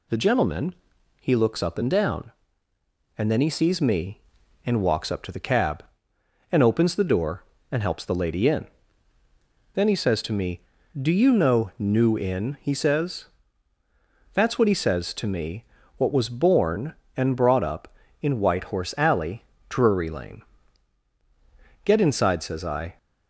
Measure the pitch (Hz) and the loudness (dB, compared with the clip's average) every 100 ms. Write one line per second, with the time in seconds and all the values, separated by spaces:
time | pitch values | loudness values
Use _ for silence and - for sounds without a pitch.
0 | _ 180 185 262 107 76 160 - _ _ | _ -2 0 2 0 0 -6 -8 _ _
1 | _ _ - 123 110 - 87 - 120 190 | _ _ -2 2 2 0 -4 -2 -2 0
2 | 185 82 - _ _ _ _ _ _ _ | 0 -4 -10 _ _ _ _ _ _ _
3 | _ - 107 110 151 - 165 180 139 92 | _ -4 0 2 0 0 -2 2 0 0
4 | 92 - _ _ _ _ - 117 92 76 | -4 -12 _ _ _ _ -2 0 2 0
5 | - 85 - - - 123 82 78 - _ | -2 -8 -8 -12 -2 0 0 -4 -14 _
6 | _ _ _ _ _ 165 120 113 175 - | _ _ _ _ _ 4 4 4 0 0
7 | 185 101 78 - _ _ _ 123 101 82 | 0 0 0 -6 _ _ _ -4 -2 -4
8 | - 90 87 85 123 139 - _ _ _ | -4 -4 -2 0 0 0 -6 _ _ _
9 | _ _ _ _ _ _ _ - 214 196 | _ _ _ _ _ _ _ -2 0 2
10 | 139 110 - 104 92 87 _ _ _ 143 | 0 0 -2 -2 -2 -6 _ _ _ -4
11 | 135 180 262 233 147 120 107 - 101 107 | 0 4 4 4 4 4 0 -4 0 4
12 | 117 107 95 92 113 143 - 139 147 151 | 4 2 -2 -4 -4 -6 -6 -2 0 0
13 | 175 - - _ _ _ _ _ _ _ | -4 -10 -18 _ _ _ _ _ _ _
14 | _ _ _ - 226 - 214 196 - 90 | _ _ _ -2 -2 2 2 2 0 -2
15 | 85 - 107 90 80 104 _ _ _ _ | -4 -8 -6 -4 -6 -8 _ _ _ _
16 | 127 139 113 120 175 170 82 85 143 - | 0 0 -2 0 2 4 2 -2 -6 -12
17 | _ - 131 123 123 127 80 80 - - | _ -4 -2 2 2 2 0 -6 -12 -20
18 | _ _ 147 123 98 90 - 95 87 - | _ _ -4 0 0 0 -4 -6 -6 0
19 | 160 113 80 107 _ _ _ - 120 95 | 0 0 -2 -8 _ _ _ 2 4 4
20 | 82 76 55 - - _ _ _ _ _ | -2 -8 -12 -18 -20 _ _ _ _ _
21 | _ _ _ _ _ - - _ - 214 | _ _ _ _ _ -20 -20 _ 2 4
22 | 170 - 101 85 - 80 85 76 82 - | 4 2 0 0 -4 -8 -6 -6 -8 -14
23 | _ _ | _ _